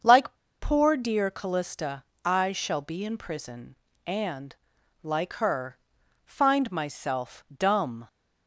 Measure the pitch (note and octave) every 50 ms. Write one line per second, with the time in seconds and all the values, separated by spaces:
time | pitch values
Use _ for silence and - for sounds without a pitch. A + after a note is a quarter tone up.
0 | - A3 A#3+ C4+ C4 - _ _ _ _ _ _ - - D4+ D4 D4 D4+ D#4 C4+
1 | A#3 A#3+ A3 G#3+ G3+ G3 - - - F#3 F3+ F3+ F3+ - - - E3 C#3+ C#3 C#3
2 | _ _ _ _ _ F3 F#3 F#3 F#3 F#3+ G3 - - - F3 D3 C#3+ - D#3+ F3+
3 | G3+ G#3+ A3+ A3 - - D#3+ D3+ - - A#2+ A#2+ A#2+ C3+ C3+ _ _ _ _ _
4 | _ - F#3+ G#3+ G#3+ F#3 C#3+ C3 C#3 C#3 - _ _ _ _ _ _ _ _ _
5 | - D#3 D3+ D#3 F3+ - - - A3+ G3 D#3 C3 B2+ C3 - _ _ _ _ _
6 | _ _ _ _ _ _ - - C#4+ C4+ C#4 C#4 C4+ G#3 F3+ E3 D3+ D3 - -
7 | - D3 C3 B2+ B2 - - - _ _ C#3+ _ F#3 F#3+ G#3 G#3 E3+ C3 A#2 A2+
8 | A#2+ - _ _ _ _ _ _ _